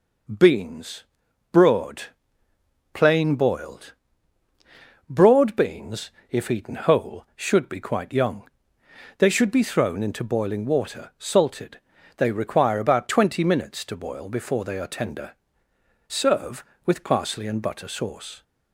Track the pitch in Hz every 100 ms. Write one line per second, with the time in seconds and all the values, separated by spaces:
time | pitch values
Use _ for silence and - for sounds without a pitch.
0 | _ _ - 107 180 117 85 80 - -
1 | _ _ _ _ _ 170 175 104 73 71
2 | - _ _ _ _ _ _ _ _ -
3 | 156 160 156 135 131 78 76 - - _
4 | _ _ _ _ _ _ _ - - _
5 | _ 131 202 269 247 - 117 - - 110
6 | - _ _ 120 - 113 - - - 147
7 | - - _ _ - 190 135 92 - 101
8 | 87 127 123 101 - _ _ _ _ -
9 | - _ 196 - 226 262 - - 110 87
10 | 107 - 113 117 104 104 113 147 101 -
11 | - _ - 196 151 - - - _ _
12 | _ - 123 104 107 160 127 107 120 127
13 | - - 202 - 170 165 73 - - 85
14 | 82 69 95 117 - 123 98 95 87 -
15 | 107 73 71 _ _ _ _ _ _ _
16 | _ - 269 202 - 127 - _ - 175
17 | - 117 - - 107 107 104 - - -
18 | 104 - - - _ _ _